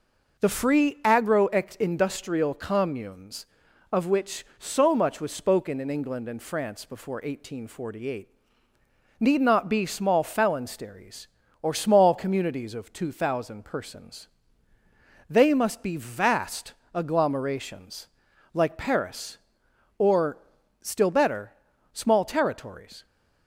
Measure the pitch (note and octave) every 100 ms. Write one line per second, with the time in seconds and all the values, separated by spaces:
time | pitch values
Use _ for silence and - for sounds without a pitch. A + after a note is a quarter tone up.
0 | _ _ _ _ G3+ - A#3+ D4 C#4+ C#4
1 | A3 A#3 G#3+ G#3+ G3+ G3+ F3+ - F#3+ E3+
2 | F#3 - - E3 D3 C3+ - G3+ F3+ C3
3 | G#2 F#2 F#2+ - - _ _ _ _ F#3+
4 | F3 G3 G3 - - _ - - D4+ C#4+
5 | D#3 - D3+ - - F#3+ E3 C3+ C3+ D3
6 | B2+ B2+ A#2 A#2 - E3 B2 G#2 - B2
7 | - B2 D3 C#3 - C3+ A2+ - A#2 A2
8 | B2+ A#2 - _ _ _ _ _ _ _
9 | _ _ A#3 D4 B3+ A3 F3+ A3 F#3 -
10 | G3 F3 D3+ - A3 C#3+ B2 - G#2 G2
11 | F#2 - - _ _ _ D#3 D3+ G#3+ G#3
12 | F#3 E3+ F#3+ F#3+ E3+ C#3 A#2 A2+ - -
13 | E3+ - D#3+ B2+ A#2 G#2+ - D3 - G2+
14 | F#2 - - _ _ _ _ _ _ _
15 | _ _ _ E3+ D4 C#4 A3+ - G3 D#3+
16 | A#2+ A#2+ G#3 G3 F#2+ - - _ _ F3
17 | D#3 E3 D3+ C#3 C3+ C3+ - G2 F#2 -
18 | - _ _ _ _ E3 D#3+ - - A3+
19 | F#2 - - - _ _ _ _ _ _
20 | G3+ F#3 D#3 - _ _ _ _ - -
21 | F#3+ A3 C4 G#2+ G#2 _ _ _ _ -
22 | A3+ A3 F3+ D4+ B3 A#2 G#2+ - - -
23 | _ _ _ _